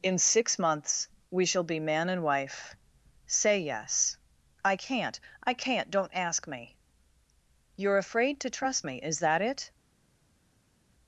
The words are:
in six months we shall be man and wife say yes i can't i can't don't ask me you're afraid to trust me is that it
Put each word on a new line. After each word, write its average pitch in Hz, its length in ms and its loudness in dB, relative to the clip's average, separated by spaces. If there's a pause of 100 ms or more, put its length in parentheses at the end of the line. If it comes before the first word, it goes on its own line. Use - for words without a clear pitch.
in 185 140 2
six - 400 2
months 156 520 0 (200)
we 180 160 2
shall 180 180 2
be 160 160 -2
man 156 300 0
and 180 140 -2
wife 139 520 -2 (520)
say 208 320 2
yes 131 580 -2 (480)
i 196 100 4
can't 185 460 -4 (240)
i 254 100 0
can't 240 380 -2
don't 196 220 0
ask 175 340 -4
me 123 300 -14 (1000)
you're 196 220 2
afraid 240 440 0
to 262 80 -4
trust 262 380 -4
me 131 180 -6
is 185 180 -2
that 160 200 4
it 247 300 -4 (1400)